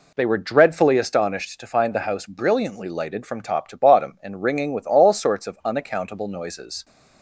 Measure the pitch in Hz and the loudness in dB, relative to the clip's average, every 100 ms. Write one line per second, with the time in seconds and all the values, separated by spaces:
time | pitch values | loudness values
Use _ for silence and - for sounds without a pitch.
0 | _ - 120 110 92 123 165 160 156 131 | _ -4 0 0 2 6 6 6 4 4
1 | 113 120 101 95 - - 117 120 117 107 | 2 0 0 -4 -10 -14 -4 -2 0 -2
2 | 98 98 - 92 139 247 220 101 95 82 | -4 -8 -8 -4 -2 0 -2 -8 -8 -6
3 | 80 101 123 117 101 82 - - 135 123 | -6 -8 -10 -12 -4 -4 -4 2 6 6
4 | 71 _ 101 98 113 143 147 123 - 131 | 4 _ -16 -6 -4 -2 -6 -6 0 4
5 | 190 208 131 101 - 92 117 123 - 101 | 4 4 -2 -2 -6 -8 -6 -6 -6 -8
6 | 92 104 104 92 85 80 62 - - _ | -8 -10 -10 -8 -10 -12 -14 -16 -16 _
7 | _ _ | _ _